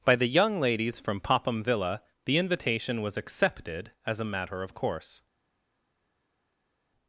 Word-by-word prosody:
By 125 - +8
the 125 0 +3
young 200 - +5
ladies 115 -3 +1
from 105 -2 -3
Popham 125 -1 +1
Villa 105 -7 0 0.2
the 135 +4 +4
invitation 125 - 0
was 105 -2 -4
accepted - - -1
as 110 0 -2
a 115 - -2
matter 95 -2 -4
of 95 - -10
course. - - -5
115 Hz, 135 wpm, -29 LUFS, 105-130 Hz, 0.2 s, By